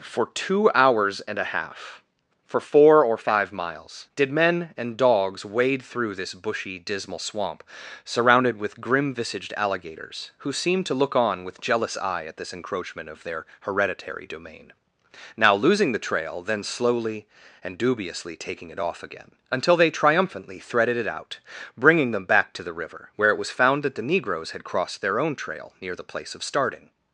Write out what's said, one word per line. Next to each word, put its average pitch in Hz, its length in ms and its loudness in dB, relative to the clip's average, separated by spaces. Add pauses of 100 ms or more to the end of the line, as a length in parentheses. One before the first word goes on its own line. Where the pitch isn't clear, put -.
For - 320 -2
two 202 400 2
hours 107 480 4
and 104 160 -8
a 95 160 -4
half, - 480 -8 (460)
for 123 120 -2
four 151 460 8
or 113 120 0
five 101 360 0
miles, 85 640 -10
did 139 160 0
men 165 440 0
and 117 220 -6
dogs 101 480 2
wade 123 380 0
through 113 320 -6
this 92 180 -8
bushy, 95 460 -8
dismal 92 400 -8
swamp, 95 440 -6 (400)
surrounded 120 540 4
with 104 240 -8
grim 131 320 0
visaged 113 440 -8
alligators, 87 800 -6
who 139 160 -6
seemed 185 320 0
to 147 80 -4
look 135 240 0
on 98 260 2
with 92 160 -12
jealous 117 380 -2
eye 87 280 -4
at 80 120 -14
this - 160 -10
encroachment 87 560 -8
of 78 140 -16
their 82 220 -8 (160)
hereditary 95 640 -4
domain; 78 460 -16 (640)
now 107 180 6
losing 131 380 4
the 98 80 -2
trail 82 420 -4
then 101 220 -4
slowly 117 640 -2 (340)
and 92 160 -10
dubiously 92 600 -2
taking 87 320 -10
it 80 100 -10
off 85 240 -4
again, - 280 -18 (200)
until 131 240 4
they 165 140 6
triumphantly 147 680 2
threaded 120 360 2
it 113 120 -2
out, 78 320 -8 (360)
bringing 139 360 4
them 98 120 -4
back 101 300 2
to 95 100 -12
the 85 100 -8
river, 82 440 -10
where 107 140 6
it 90 60 0
was 101 140 -6
found 135 320 2
that 143 120 -4
the 113 140 -6
Negroes 101 420 -2
had 90 120 -12
crossed - 380 -4
their 104 180 0
own 151 160 -2
trail, - 460 -12
near 92 140 -8
the - 120 -14
place - 260 -10
of 92 100 -12
starting. 120 460 -4 (240)